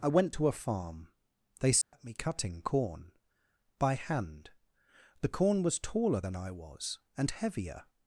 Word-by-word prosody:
I - - +2
went 180 +3 +5
to 155 0 +3
a 140 - +3
farm. 85 -7 -5 0.5
They 130 -1 +5
set 125 - +4
me 115 - -10
cutting 105 - -3
corn, 90 - -1 0.7
by 135 -1 +3
hand. 95 - -5 0.7
The - - +1
corn 195 +1 +4
was 170 -2 +3
taller 220 - +1
than 95 -1 -5
I 90 +1 -7
was, 80 -6 -7 0.2
and 140 +1 +1
heavier. 190 - -5
125 Hz, 155 wpm, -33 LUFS, -, 0.7 s, went